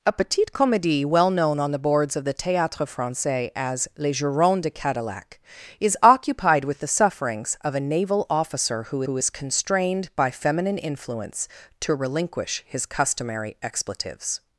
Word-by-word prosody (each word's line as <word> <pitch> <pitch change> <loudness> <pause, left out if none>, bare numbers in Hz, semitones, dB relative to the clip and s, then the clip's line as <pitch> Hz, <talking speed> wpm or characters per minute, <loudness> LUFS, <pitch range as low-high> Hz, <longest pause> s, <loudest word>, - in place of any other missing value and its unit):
A - - +4
petite 420 +2 +1
comédie 180 - +2
well 170 +4 +5
known 160 -5 +1
on 145 0 0
the 145 0 -4
boards 150 -1 +2
of 150 -2 -4
the 140 - -1
Théâtre 160 0 -1
Français 125 0 -3
as 130 -1 -2
'Les 145 -1 0
Jurons 150 +7 +3
de 160 -3 -3
Cadillac,' 115 - -6 0.4
is 215 -3 +3
occupied 225 - +6
with 145 0 -4
the 150 - -6
sufferings 130 - +1
of 150 -2 -3
a 140 0 -2
naval 200 +7 0
officer 140 -8 -1
who 135 -2 -3
who 135 -1 -3
is 130 - +3
constrained 185 +5 -1
by 135 -3 +2
feminine 175 +9 -1
influence 125 - -6 0.3
to 160 - +1
relinquish 150 +5 -3
his 130 -3 -4
customary 115 -7 -2
expletives. - - -4
145 Hz, 155 wpm, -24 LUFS, 130-175 Hz, 0.4 s, occupied